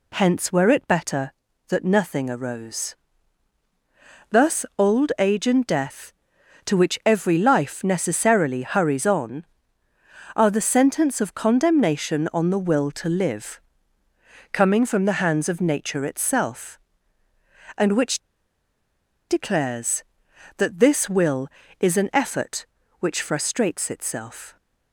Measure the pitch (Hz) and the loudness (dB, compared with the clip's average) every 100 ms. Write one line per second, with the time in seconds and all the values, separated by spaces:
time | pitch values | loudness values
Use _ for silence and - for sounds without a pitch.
0 | _ - 185 - - 180 190 277 - 175 | _ 0 2 2 0 2 4 2 2 -2
1 | - 143 135 _ _ _ _ 185 180 202 | 0 -6 -6 _ _ _ _ -2 2 0
2 | 175 147 131 123 127 117 113 - - - | 0 -6 -4 -6 -8 -8 -10 -10 -10 -12
3 | _ _ _ _ _ _ _ _ _ _ | _ _ _ _ _ _ _ _ _ _
4 | - - _ 214 302 - - - 202 226 | -20 -20 _ 4 4 0 -6 0 2 4
5 | 294 - 196 208 247 254 247 151 135 - | 0 0 0 0 2 0 2 -2 -2 -10
6 | - _ _ _ _ _ - 190 180 - | -20 _ _ _ _ _ -2 2 2 2
7 | 220 214 - 165 233 254 139 - 190 175 | 2 2 2 2 4 2 0 -4 -2 -2
8 | - 165 220 220 147 127 127 208 160 139 | -2 0 2 4 2 -2 -2 0 0 0
9 | 202 185 113 131 - _ _ _ _ _ | 0 0 -2 -10 -14 _ _ _ _ _
10 | _ - - - 220 208 - 254 269 285 | _ -20 -8 2 2 2 2 4 4 4
11 | 311 - 202 - 220 247 330 320 185 147 | 0 0 -6 -2 2 2 4 4 2 0
12 | - 156 156 170 170 196 180 147 143 - | -2 -2 -2 0 0 0 0 0 0 -4
13 | 170 175 175 107 - - _ _ _ _ | -4 -2 -2 -4 -12 -18 _ _ _ _
14 | _ _ _ - _ - 190 208 247 208 | _ _ _ -20 _ 2 2 4 0 0
15 | 196 165 175 156 151 175 175 147 - 143 | 0 0 0 0 -2 -2 -2 -2 -4 -6
16 | 139 - - 262 135 113 - - _ _ | -6 -6 -4 -2 -4 -8 -18 -20 _ _
17 | _ _ _ _ _ _ - - 208 202 | _ _ _ _ _ _ -20 -2 0 2
18 | 247 - _ _ _ _ _ _ _ _ | 0 -4 _ _ _ _ _ _ _ _
19 | _ _ _ 339 - 185 135 120 117 - | _ _ _ -4 0 -2 -2 -4 -6 -6
20 | _ _ _ _ - - 196 175 254 294 | _ _ _ _ -20 -4 -2 4 2 4
21 | - 185 170 131 135 _ _ _ 185 180 | -2 0 2 0 -6 _ _ _ 0 0
22 | 196 277 247 - - - - _ _ _ | 0 0 0 -6 -6 -10 -14 _ _ _
23 | 180 - - 147 - - 202 - - - | -6 -6 -6 -4 -4 -2 -2 -2 -8 -8
24 | - 120 113 - - _ _ _ _ | -8 -10 -12 -18 -20 _ _ _ _